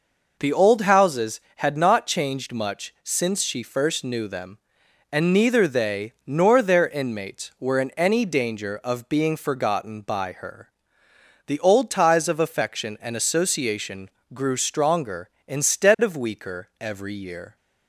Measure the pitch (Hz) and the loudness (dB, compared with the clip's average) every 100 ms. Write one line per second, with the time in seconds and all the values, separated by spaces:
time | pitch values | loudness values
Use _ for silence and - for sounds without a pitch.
0 | _ _ _ _ 143 139 196 233 196 196 | _ _ _ _ -4 4 4 6 6 6
1 | 190 131 110 - _ - 147 147 175 226 | 6 2 -6 -8 _ -4 -2 2 4 2
2 | - - 139 135 - 120 104 101 - _ | 0 -4 -4 -6 -8 -6 -6 -8 -14 _
3 | - - 175 196 - 127 110 135 151 - | -8 -2 -2 -2 -4 -6 -6 -2 0 -2
4 | 127 120 104 95 92 101 _ _ _ _ | -4 -4 -4 -8 -10 -18 _ _ _ _
5 | _ 151 175 190 240 240 170 123 107 101 | _ 0 2 4 4 2 2 2 0 -4
6 | 110 _ - 147 190 254 190 175 151 147 | -8 _ -6 2 4 4 4 2 2 -2
7 | 131 107 98 - - _ 131 131 135 - | -4 -6 -8 -12 -18 _ 0 0 0 0
8 | 180 226 214 151 120 107 104 104 123 123 | 0 2 0 -2 -2 -6 -8 -8 -6 -6
9 | 117 151 156 156 - 131 117 101 104 107 | -2 0 0 -2 -6 -2 0 -2 -4 -12
10 | 104 104 92 - 92 101 - _ _ _ | -6 -6 -6 -10 -16 -16 -20 _ _ _
11 | _ _ _ _ - 143 180 220 226 - | _ _ _ _ -8 2 4 4 4 2
12 | 165 165 160 156 160 - 110 - 110 107 | 4 4 2 -2 -2 -2 -4 -6 -10 -10
13 | 120 117 - 165 185 - 123 104 - 95 | -8 -4 0 0 0 -2 -2 -4 -6 -12
14 | 95 _ _ 131 135 127 - - 147 170 | -14 _ _ -6 -4 -2 -4 0 0 0
15 | 120 87 90 _ - 135 143 - 196 214 | -4 -10 -12 _ -10 -4 -2 4 4 6
16 | 220 156 117 101 98 90 92 _ 110 98 | 2 -2 -6 -6 -10 -12 -14 _ -10 -10
17 | 98 104 92 87 90 _ _ _ | -10 -10 -10 -12 -14 _ _ _